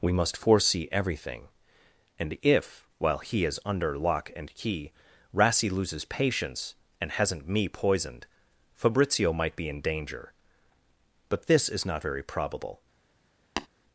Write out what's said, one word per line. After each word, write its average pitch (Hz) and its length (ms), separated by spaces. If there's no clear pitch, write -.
We 90 100
must 87 240
foresee - 560
everything, 78 520
and - 220
if, - 460
while 76 220
he 98 260
is 73 200
under 82 320
lock 76 380
and 76 200
key, 82 360
Rassi 104 380
loses 92 340
patience, - 680
and 95 120
hasn't 92 360
me 98 200
poisoned, 82 580
Fabrizio 117 560
might 80 240
be 80 140
in 73 120
danger. 76 520
But - 180
this - 220
is - 160
not 80 180
very 69 220
probable. 64 580